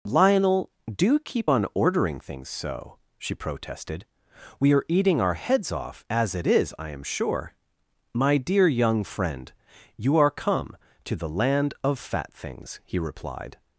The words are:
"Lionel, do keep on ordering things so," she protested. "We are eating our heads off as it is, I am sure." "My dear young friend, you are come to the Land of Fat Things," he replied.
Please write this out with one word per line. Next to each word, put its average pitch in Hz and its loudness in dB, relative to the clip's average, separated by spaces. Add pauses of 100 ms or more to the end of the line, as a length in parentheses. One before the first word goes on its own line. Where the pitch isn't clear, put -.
"Lionel, 190 4 (220)
do 233 2
keep 226 -2
on 120 4
ordering 110 2
things 67 -12
so," - -8 (200)
she - -6
protested. - -8 (540)
"We 143 6
are 139 4
eating 175 2
our 90 2
heads 240 0
off 64 -8
as 113 0
it 87 -2
is, 165 2
I 78 -8
am 69 -10
sure." 85 -4 (580)
"My 139 2
dear 185 4
young 113 2
friend, 71 -4 (440)
you 131 0
are 147 6
come - -4 (280)
to 113 -4
the 80 -4
Land 139 0
of 139 0
Fat - -6
Things," - -14
he 92 -4
replied. 69 -8 (220)